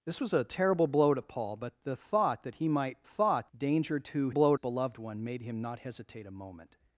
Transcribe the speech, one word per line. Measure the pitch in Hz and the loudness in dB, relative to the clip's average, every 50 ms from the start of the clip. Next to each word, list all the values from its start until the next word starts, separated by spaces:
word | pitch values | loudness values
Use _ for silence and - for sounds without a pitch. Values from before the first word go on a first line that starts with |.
| _ | _
This | 165 170 - | -10 -6 -4
was | 269 208 190 | -2 0 0
a | 147 120 | 0 0
terrible | - - - 190 190 190 165 165 | 0 -2 0 2 2 4 4 2
blow | 143 135 147 147 147 139 | 4 4 4 6 6 4
to | 131 | 2
Paul, | - - - 127 113 101 107 | -2 -8 -8 -6 -6 -6 -6
but | 110 120 120 _ _ _ | -8 -10 -12 _ _ _
the | 139 131 | -8 -8
thought | - - - - 214 208 151 117 - - | -8 -4 0 2 2 2 2 0 -2 -6
that | 131 120 | -12 -6
he | - 160 160 | -2 0 0
might | 151 143 135 131 123 _ _ | 2 0 0 -2 -6 _ _
thought | - - - 214 214 170 120 110 _ - | -14 -2 0 2 2 2 0 -2 _ -8
danger | 117 139 139 147 160 151 - 156 143 | -4 -2 2 2 2 2 0 -2 -4
to | - - - 147 139 131 | -4 -4 -2 0 0 2
blow | 139 143 151 147 147 | 4 6 6 6 6
beloved | - - 123 120 127 131 131 117 | 4 2 -4 -2 -2 -2 -4 -4
one | - 110 113 107 107 | -8 -10 -8 -8 -6
made | 110 117 123 123 | -6 -6 -8 -8
him | 113 120 117 110 | -8 -8 -6 -6
not | 113 117 120 120 | -6 -6 -8 -8
hesitate | - 131 120 - 113 - - 117 104 | -10 -12 -12 -12 -16 -14 -14 -14 -14
a | 98 | -14
moment. | 95 95 98 95 90 82 82 _ _ _ _ _ _ | -14 -14 -14 -14 -14 -16 -20 _ _ _ _ _ _